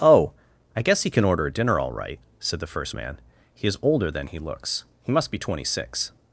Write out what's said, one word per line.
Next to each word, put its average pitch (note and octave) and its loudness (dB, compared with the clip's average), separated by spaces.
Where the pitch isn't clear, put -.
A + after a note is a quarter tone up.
"Oh, C3 8
I A2+ -2
guess - 2
he G3+ -2
can A2+ 4
order F2 2
a C#2+ -4
dinner A2+ 0
all B1+ -4
right," G#1 -10
said - -6
the E2 -8
first - -8
man. B1 -10
"He - -4
is G2 0
older A#2+ 2
than C#2+ -6
he E2 -10
looks. - -8
He - -6
must D3 0
be B2+ -6
twenty D2+ -6
six." - -6